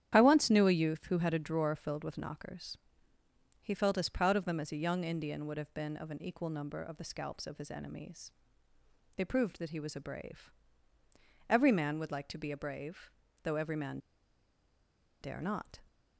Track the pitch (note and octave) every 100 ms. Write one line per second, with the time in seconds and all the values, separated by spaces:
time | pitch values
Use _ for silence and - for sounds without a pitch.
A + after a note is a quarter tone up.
0 | _ G#3+ B3 D4+ - G#3 G3 F3 D#3+ D#3
1 | - F3 E3+ E3 D3+ D#3+ D#3 D#3 - D3
2 | D#3 D3+ - D3+ - F3+ - - _ _
3 | _ _ _ _ _ _ - G3+ G3+ F#3+
4 | E3+ - F#3 G3+ F3+ E3 D3 D3+ E3+ F3+
5 | E3 E3 D3+ D3 D3 D3+ D3 - D3+ D3+
6 | D#3+ D3 F3+ - E3 D3+ D3 D#3 D#3+ D#3
7 | D#3+ - C#3+ - D3 D3 D#3 D3 D3 D3+
8 | D#3 E3 - _ _ _ _ _ _ _
9 | _ - F#3 C4 A3 - D#3+ D#3+ D3+ C#3+
10 | C#3 C3+ - - - _ _ _ _ _
11 | _ _ - _ - A#3 C#4 F#3+ D3 D#3
12 | D#3 C#3+ - D#3+ D3+ C#3+ D3 C#3 D3 -
13 | - _ _ _ D3+ D3+ D#3 D#3 C#3 C3+
14 | _ _ _ _ _ _ _ _ _ _
15 | _ _ C#3 B2 E3 G#3 - - - _
16 | _